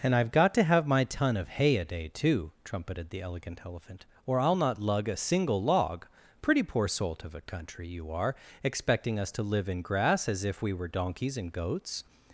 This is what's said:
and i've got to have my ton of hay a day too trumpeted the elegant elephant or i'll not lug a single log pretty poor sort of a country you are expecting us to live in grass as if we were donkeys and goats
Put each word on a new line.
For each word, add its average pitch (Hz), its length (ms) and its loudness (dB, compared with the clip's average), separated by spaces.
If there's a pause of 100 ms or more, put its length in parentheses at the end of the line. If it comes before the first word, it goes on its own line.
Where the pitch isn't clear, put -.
and 127 120 4
i've 117 160 4
got 170 240 6
to 233 80 6
have 165 240 4
my 135 160 4
ton 127 340 0
of 87 100 -4
hay 139 300 4
a 87 80 -2
day 82 220 -6
too 101 440 0 (120)
trumpeted 87 480 -8
the 95 100 -8
elegant 87 420 -8
elephant 87 440 -14 (180)
or 131 140 0
i'll 156 160 4
not 135 260 0
lug 104 300 0
a 92 80 -2
single 151 440 0
log 104 440 0 (340)
pretty 294 220 2
poor 110 260 0
sort 85 380 -4
of 78 100 -12
a 80 60 -10
country 85 440 -12
you 85 240 -8
are 95 240 -2 (300)
expecting 117 560 0
us 98 120 -2
to - 100 -4
live 101 260 0
in 90 140 -2
grass 113 440 2
as 98 200 -2
if 98 160 -2
we 107 100 0
were 90 160 -4
donkeys 92 480 -4
and 87 160 -6
goats 90 540 -6 (280)